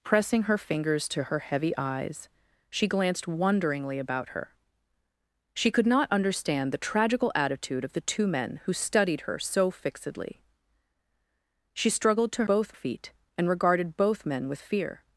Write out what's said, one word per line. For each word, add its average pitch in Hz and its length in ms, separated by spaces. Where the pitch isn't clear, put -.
Pressing 214 400
her 208 140
fingers 156 520
to 143 140
her 151 160
heavy 151 380
eyes, 135 500
she - 180
glanced 190 420
wonderingly 160 720
about 131 320
her. - 240
She - 160
could 214 160
not 254 240
understand 170 640
the 135 60
tragical 226 560
attitude 139 500
of - 80
the 165 80
two - 260
men 135 380
who 190 80
studied 180 500
her - 160
so 190 320
fixedly. - 720
She - 160
struggled 220 420
to 226 140
both 202 300
feet - 420
and 175 120
regarded 175 480
both 208 300
men 135 220
with 143 120
fear. - 420